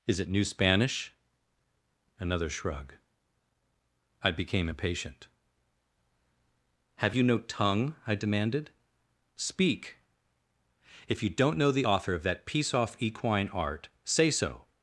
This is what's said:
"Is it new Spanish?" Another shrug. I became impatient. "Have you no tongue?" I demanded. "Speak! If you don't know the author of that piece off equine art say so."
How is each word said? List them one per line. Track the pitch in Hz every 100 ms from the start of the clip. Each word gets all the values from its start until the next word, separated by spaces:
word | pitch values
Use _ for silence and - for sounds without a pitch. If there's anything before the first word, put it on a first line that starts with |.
| -
"Is | 92
it | 87
new | 98
Spanish?" | 98 - 95 95 131 - - _ _ _ _ _ _ _ _ _ _ _
Another | 90 87 80
shrug. | - 90 71 69 - _ _ _ _ _ _ _ _ _ _ _ _
I | 98
became | 87 85 101 82
impatient. | 80 85 87 78 67 - _ _ _ _ _ _ _ _ _ _ _ _ _ _ _ _ -
"Have | 107
you | 120
no | 123 113
tongue?" | - - 101 101 135 160 -
I |
demanded. | 101 107 104 110 135 151 _ _ _ _ _ _ -
"Speak! | - - 185 104 - - _ _ _ _ _ _ _ _ _ - -
If | 117
you | 104
don't | 87 135 160
know | 143
the | 135
author | 123 98 -
of | 87
that | 90 90
piece | - 151 147
off | 131 117 -
equine | 113 110 120 104 98
art | 95 76 76 - _
say | - - 160
so." | - 80 62 _ _